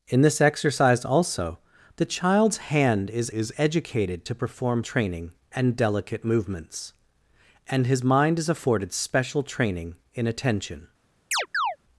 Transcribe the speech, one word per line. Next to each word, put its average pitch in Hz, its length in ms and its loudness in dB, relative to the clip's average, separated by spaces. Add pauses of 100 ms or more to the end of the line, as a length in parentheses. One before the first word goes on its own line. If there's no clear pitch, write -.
In 123 140 4
this 147 200 4
exercise 139 640 2
also 117 540 0 (380)
the 170 80 0
child's 202 520 2
hand 117 520 2
is 113 220 -4
is 110 280 -4
educated 123 680 -2
to 123 80 -6
perform 120 480 -2
training 90 500 -4 (240)
and 127 220 2
delicate 107 480 -2
movements 98 720 -2 (760)
and 131 160 2
his 127 160 2
mind 143 360 4
is 165 120 -2
afforded 107 420 0
special 135 520 -2
training 87 500 -4 (200)
in 117 120 -4
attention. 110 600 -4 (1120)